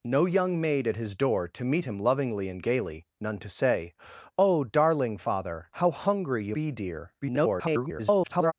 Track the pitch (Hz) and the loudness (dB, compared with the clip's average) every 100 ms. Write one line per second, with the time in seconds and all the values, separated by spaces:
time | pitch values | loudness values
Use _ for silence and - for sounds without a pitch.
0 | 120 135 180 185 185 170 160 143 117 101 | 0 2 2 2 0 0 0 0 0 -2
1 | 110 95 135 104 87 - 123 156 170 101 | -6 -2 0 0 -2 -6 -2 -2 -2 0
2 | 107 135 131 104 95 90 113 127 92 80 | 0 2 -2 -2 -4 -4 -2 0 -2 -8
3 | _ _ 107 104 101 - 135 104 85 _ | _ _ -6 -6 -8 0 0 0 -4 _
4 | - - - - 196 170 120 151 160 156 | -20 -20 -6 2 4 4 2 4 4 4
5 | 123 104 - 98 87 82 - - 175 - | 0 -2 -2 -2 -4 -10 -12 0 0 2
6 | 190 202 165 120 101 107 156 113 92 80 | 0 0 0 -2 -2 -2 -4 -4 -6 -6
7 | 85 _ 139 127 135 92 165 156 135 160 | -12 _ -2 2 2 2 0 0 -2 -2
8 | 110 202 175 180 165 | 2 4 4 2 2